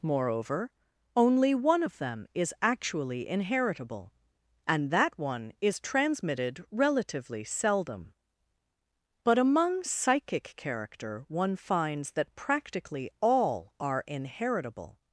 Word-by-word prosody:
Moreover, 135 Hz, -, -1 dB, 0.4 s
only 255 Hz, +3 st, +6 dB
one 320 Hz, +6 st, +4 dB
of 320 Hz, -, -3 dB
them 120 Hz, -7 st, -6 dB
is 175 Hz, -2 st, 0 dB
actually 150 Hz, -, 0 dB
inheritable, 185 Hz, -, -2 dB, 0.5 s
and 145 Hz, -3 st, +2 dB
that 295 Hz, +6 st, +4 dB
one 125 Hz, -8 st, -5 dB
is 205 Hz, -2 st, +2 dB
transmitted 175 Hz, -, 0 dB
relatively 210 Hz, -, 0 dB
seldom. 145 Hz, -, -1 dB, 1.1 s
But 235 Hz, +1 st, +6 dB
among 330 Hz, +8 st, +4 dB
psychic 265 Hz, -5 st, +1 dB
character 110 Hz, -2 st, -7 dB
one 190 Hz, +4 st, -1 dB
finds 155 Hz, -6 st, -2 dB
that 150 Hz, -2 st, -2 dB
practically 185 Hz, -, -3 dB
all 210 Hz, -, +3 dB
are 135 Hz, -2 st, -2 dB
inheritable. 145 Hz, -, -5 dB
175 Hz, 105 wpm, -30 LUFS, -, 1.1 s, only